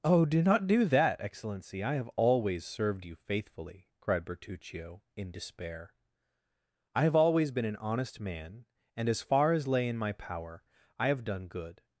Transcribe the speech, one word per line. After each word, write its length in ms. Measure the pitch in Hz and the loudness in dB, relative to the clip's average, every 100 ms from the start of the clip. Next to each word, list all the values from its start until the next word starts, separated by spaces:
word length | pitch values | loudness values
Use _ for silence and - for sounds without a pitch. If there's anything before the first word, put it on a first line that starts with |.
"Oh, 220 | 160 175 | 6 6
do 160 | 156 160 | 6 4
not 240 | 170 214 | 4 4
do 200 | 190 226 | 4 4
that, 360 | 208 131 156 - | 4 4 4 0
excellency; 640 | 101 - 110 98 - 95 | -8 -8 -8 -8 -8 -6
I 100 | 110 | -2
have 140 | 143 117 | -2 -4
always 500 | - 113 127 104 87 | 2 4 4 2 -2
served 400 | - - 104 98 | -6 -2 -2 -2
you 100 | 87 | -10
faithfully," 760 | 82 - 104 - - 85 95 _ _ | -14 -4 -4 -4 -12 -12 -14 _ _
cried 260 | - 90 | -2 -2
Bertuccio, 760 | 87 87 - 90 - 87 82 90 _ | -2 -10 -10 -12 -12 -12 -12 -16 _
in 160 | - 95 | -12 -10
despair. 640 | 95 - - 85 82 82 _ _ _ _ _ _ _ _ _ _ | -10 -14 -10 -10 -10 -16 _ _ _ _ _ _ _ _ _ _
"I 80 | 127 | 2
have 120 | 156 | 4
always 360 | 156 165 165 151 | 6 6 4 2
been 140 | 123 | 0
an 100 | 110 | -2
honest 440 | 107 110 113 120 - | -4 -4 -2 -4 -6
man, 460 | 101 85 80 110 - _ _ | -8 -8 -10 -14 -20 _ _
and, 120 | - 117 | -4 0
as 140 | 113 | -2
far 320 | - 139 151 | 2 2 4
as 140 | 165 131 | 2 0
lay 200 | 131 123 | 0 0
in 100 | 117 | -2
my 140 | 107 | -4
power, 520 | 104 - 85 82 85 _ _ _ - | -6 -8 -8 -8 -14 _ _ _ -4
I 120 | 123 | -2
have 140 | 139 | -2
done 240 | 107 95 92 | -4 -6 -6
good." 360 | 92 82 90 _ _ | -8 -10 -14 _ _